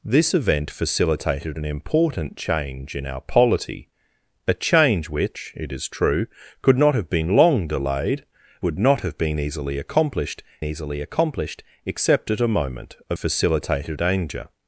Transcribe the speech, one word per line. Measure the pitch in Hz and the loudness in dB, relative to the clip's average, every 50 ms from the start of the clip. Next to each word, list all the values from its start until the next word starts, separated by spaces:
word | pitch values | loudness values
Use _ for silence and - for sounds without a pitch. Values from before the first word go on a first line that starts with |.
| - | -2
This | 107 110 151 165 - - | 4 2 4 4 4 0
event | 165 120 98 78 73 73 - | 2 2 2 2 2 0 -6
facilitated | - - 85 - - - 90 82 78 - - 82 71 71 - 80 71 | -4 -4 -4 -4 0 0 2 2 2 0 0 -2 -2 -2 -4 -8 -6
an | 76 76 | -4 -4
important | 76 73 73 - - - 160 165 160 - - 80 - - | -4 -6 -6 -4 0 2 2 2 2 0 -4 -6 -6 -8
change | - - - 82 78 71 69 65 67 69 71 - | -8 -4 -2 -2 -2 -2 -6 -8 -10 -12 -8 -8
in | 71 69 | -8 -6
our | 67 65 65 | -6 -8 -8
polity, | _ - - 120 123 123 101 85 - - 50 50 - _ _ _ _ _ _ _ _ _ _ _ _ | _ 2 4 6 6 6 4 0 0 -8 -12 -12 -14 _ _ _ _ _ _ _ _ _ _ _ _
a | - 92 | -4 -2
change | _ - - 175 165 156 135 107 87 78 - | _ 0 2 4 4 6 4 2 0 -2 -4
which, | 73 73 87 110 _ - - - - | -2 -2 -2 -2 _ -12 -16 -14 -10
it | - 78 67 | -10 -8 -8
is | 67 65 - | -8 -8 -8
true, | - - - 85 76 71 85 113 - _ - - - _ _ | -10 -2 0 2 2 2 0 -2 -4 _ -20 -20 -20 _ _
could | - 135 127 | 4 4 4
not | 123 147 147 135 | 6 4 2 2
have | 120 87 - | 0 -2 -2
been | 90 82 80 82 98 | -2 0 0 2 4
long | 127 156 175 147 107 85 | 6 6 6 4 2 0
delayed, | 76 78 67 67 69 69 69 76 101 131 143 _ _ _ _ _ _ _ _ | -2 -2 -2 0 -2 -2 -2 -2 -2 -4 -4 _ _ _ _ _ _ _ _
would | - 87 76 | -2 -2 0
not | 85 107 131 143 123 | 2 2 2 2 2
have | - 85 - | 0 -6 -2
been | - 82 78 76 76 | -2 -2 0 0 -2
easily | 73 76 71 78 69 71 71 | -2 -4 -4 -4 -4 -4 -4
accomplished | 69 69 - - - 160 143 - 87 73 - - - - _ _ _ - | -6 -6 0 2 2 2 2 0 -2 -4 -4 -6 -12 -16 _ _ _ -6
easily | 76 76 76 78 73 73 73 | -6 -4 -6 -6 -6 -4 -6
accomplished | 73 - - - 165 160 - - 78 73 - - _ _ _ _ _ | -6 -4 0 0 0 0 0 -4 -6 -6 -8 -16 _ _ _ _ _
except | 95 90 - - - 151 135 _ - | -8 -6 -2 2 2 2 2 _ -4
at | 107 104 | 0 0
a | 120 | 2
moment | 117 110 85 71 65 64 58 52 - - _ - _ | 2 2 0 0 -2 -4 -8 -12 -14 -18 _ -6 _
of | 85 | -6
facilitated | - - 82 - - - 85 80 76 - - 78 71 71 - 78 | -2 -2 -4 0 2 2 2 2 0 0 -2 -2 -2 -2 -6 -4
danger. | 80 85 90 95 95 87 80 - 62 58 - _ _ _ | -2 0 0 0 0 -2 -4 -6 -10 -12 -12 _ _ _